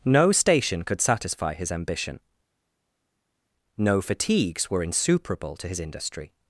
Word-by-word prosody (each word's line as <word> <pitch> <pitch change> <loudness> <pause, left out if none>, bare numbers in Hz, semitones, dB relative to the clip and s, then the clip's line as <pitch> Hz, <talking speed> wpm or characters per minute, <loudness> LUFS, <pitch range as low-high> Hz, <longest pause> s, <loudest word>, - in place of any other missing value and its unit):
No 145 +8 +6
station 125 - +4
could - - -3
satisfy - - 0
his 90 +1 -6
ambition, 85 -1 -5 1.6
no 100 -2 +2
fatigues 95 - 0
were 90 -3 -1
insuperable 95 - 0
to - - -10
his 90 0 -6
industry. 80 -3 -8
95 Hz, 120 wpm, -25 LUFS, 85-140 Hz, 1.6 s, No